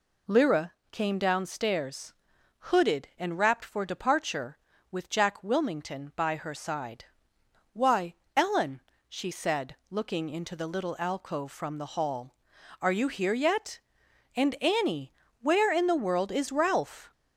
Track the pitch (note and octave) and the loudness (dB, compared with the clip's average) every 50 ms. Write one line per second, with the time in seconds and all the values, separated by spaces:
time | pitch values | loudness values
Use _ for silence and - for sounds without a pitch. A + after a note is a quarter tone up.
0 | _ _ _ _ _ - G3 A#3 C#4+ C#4+ G#3+ D#3 E3 E3+ _ _ _ _ - - | _ _ _ _ _ 4 4 6 6 6 4 2 2 -2 _ _ _ _ -6 -4
1 | G#3+ G3+ G3 F#3+ G3 F#3+ F#3 F#3 F#3+ - - - A#3 A3 G3 E3 C#3 C3+ C3+ - | -2 -2 0 0 2 2 2 0 -2 -6 -6 -4 -2 0 0 0 -2 -4 -8 -12
2 | - - _ _ _ _ _ _ _ _ _ _ - - - F4+ E4+ A3 D#3 C#3 | -16 -16 _ _ _ _ _ _ _ _ _ _ -4 2 4 4 4 4 2 0
3 | - - _ - F3+ F3 E3+ E3+ G3+ A3 A#3 - - - - G#3 G3 F3 F3+ - | -2 -10 _ -8 -6 -6 0 2 2 2 2 2 -4 -8 -6 -6 -4 -4 -6 -4
4 | - B3 C#4+ D#4 - - - D3+ B2 B2 - _ _ _ _ _ _ _ - F#3 | 0 2 2 2 0 -4 -6 -6 -6 -6 -10 _ _ _ _ _ _ _ -8 -8
5 | F3 _ - G#3+ G#3 G3+ G3+ - - G3 A#3+ D#4+ D#4+ B3+ E3 D3+ - - D3+ C3+ | -6 _ 0 2 2 2 0 -6 -2 0 0 2 2 0 -4 -6 -8 -8 -10 -10
6 | C#3+ D3 _ - E3 D#3+ D#3 D3+ - E3 C#3+ - - - D#3 D3 C3 A#2 A2+ - | -10 -10 _ -2 0 0 -2 -4 -6 -10 -10 -8 -6 -4 -4 -4 -4 -8 -12 -16
7 | - _ _ _ _ _ _ _ _ _ _ _ _ _ _ G#3 B3+ C4 B3 G3 | -20 _ _ _ _ _ _ _ _ _ _ _ _ _ _ 2 4 4 4 4
8 | F3+ E3+ - _ _ _ _ C#4 E4+ G4 G#4+ E4+ F#3+ C#3 C3+ B2+ _ _ _ _ | 0 -4 -10 _ _ _ _ 2 2 4 2 0 0 0 -4 -12 _ _ _ _
9 | _ _ - - - F#3 - - - F3+ D#3 C#3+ C3 B2+ - _ _ _ F#3 G#3 | _ _ -12 -8 -6 -6 -8 -2 -2 0 0 0 -2 -8 -14 _ _ _ -6 -6
10 | A3 - G3 E3 D#3+ D#3 D3 E3 E3+ - F3 D#3 E3 D#3+ E3+ F#3+ F3+ F3 D#3+ - | -4 -2 -4 -4 -4 -4 -6 -8 -8 -8 -8 -8 -6 -4 -4 -4 -4 -4 -4 -4
11 | E3+ F3+ F#3+ F#3 - - F3 D3 C#3 C#3 - - E3 D3 D3+ D3 D3 - - F3 | -2 -4 -4 -4 -6 -6 -6 -6 -6 -8 -10 -8 -8 -6 -6 -8 -8 -6 -4 -2
12 | D#3 D3 C3+ B2 B2 C3 _ _ _ _ _ - - - - _ - F#3 F#3 G3+ | -2 -2 -2 -6 -8 -12 _ _ _ _ _ -20 -20 -20 -12 _ 0 0 2 2
13 | B3+ C#4 - - F#3 F#3 G#3+ B3 C#4+ D#4+ F#4+ A4 - - - - _ _ _ _ | 0 -2 -2 0 0 0 2 2 2 2 2 2 -2 -6 -16 -16 _ _ _ _
14 | _ _ _ _ _ _ _ A#3+ C4+ C#4+ - - - D#4 G4+ A#4 G#4+ D4 F3 C#3+ | _ _ _ _ _ _ _ 2 2 2 2 2 0 2 2 4 2 0 0 -2
15 | - - _ _ _ _ _ _ A3+ C#4 E4+ G4+ G#4+ G#4+ D#4+ F4 F4+ F4 F4 D4+ | -6 -12 _ _ _ _ _ _ 0 2 4 4 4 4 4 2 2 2 2 2
16 | A3 F3+ F3+ F3 F#3+ G3+ F#3+ C4+ C#4 - C4+ C#4+ D#4+ F4+ - G3+ C#3+ - - - | 2 2 2 2 0 0 0 -2 -2 0 0 2 2 4 2 0 0 -2 -10 -20
17 | - - _ _ _ _ _ | -20 -20 _ _ _ _ _